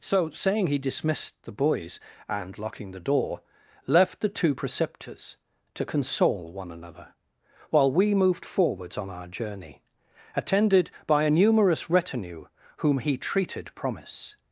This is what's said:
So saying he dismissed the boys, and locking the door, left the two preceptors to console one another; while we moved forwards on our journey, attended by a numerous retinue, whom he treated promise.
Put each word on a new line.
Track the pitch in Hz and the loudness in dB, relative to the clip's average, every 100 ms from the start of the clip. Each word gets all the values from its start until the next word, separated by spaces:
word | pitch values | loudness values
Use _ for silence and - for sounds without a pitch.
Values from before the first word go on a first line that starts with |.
So | - 196 160 | 2 0 0
saying | - 190 214 170 | -2 0 0 0
he | 143 | 0
dismissed | 131 - 156 151 - _ | -2 -2 -2 -2 -6 _
the | - | -16
boys, | 104 147 120 85 - - - - | 0 2 2 -4 -14 -20 -20 -6
and | 104 92 98 | -4 -4 -8
locking | 107 - 98 | -10 -8 -10
the | 95 87 | -6 0
door, | 139 85 85 _ _ _ _ | 0 0 -6 _ _ _ _
left | - 156 185 - | 2 4 4 0
the | 214 | -6
two | - 165 | 0 0
preceptors | 135 131 - 156 _ - - - - _ _ _ | 0 -6 -4 -4 _ -16 -16 -18 -20 _ _ _
to | - 131 | -8 -2
console | 147 131 - 170 101 85 | -2 -2 2 2 2 -6
one | 92 90 | -10 -10
another; | 85 87 82 82 _ _ _ _ _ - | -10 -12 -16 -20 _ _ _ _ _ 0
while | 151 139 | 4 4
we | 147 208 | 4 4
moved | 202 185 180 - | 4 4 2 -2
forwards | - 160 92 90 - | 0 2 0 -6 -6
on | 98 | -6
our | 90 90 | -8 -10
journey, | - 110 101 78 73 _ _ _ _ - - | -6 -6 -6 -12 -18 _ _ _ _ -8 -6
attended | - 196 214 190 170 - - | 0 2 4 4 2 -8 0
by | 147 | 2
a | 151 | 4
numerous | 156 208 220 196 156 - | 6 6 6 4 2 2
retinue, | 175 - 123 90 82 76 _ - - | 2 2 -8 -6 -10 -14 _ -20 -2
whom | 151 139 | 0 2
he | 127 131 | 0 -2
treated | - 196 190 107 82 | -2 -2 -2 -6 -12
promise. | - 131 92 - - - - _ | -6 -6 -6 -12 -18 -18 -20 _